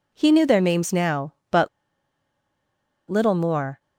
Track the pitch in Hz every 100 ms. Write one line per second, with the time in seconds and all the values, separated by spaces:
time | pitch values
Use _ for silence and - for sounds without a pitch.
0 | _ _ 302 311 302 208 180 175 170 180
1 | 175 147 143 _ _ 175 - _ _ _
2 | _ _ _ _ _ _ _ _ _ _
3 | - 196 220 180 170 156 135 135 _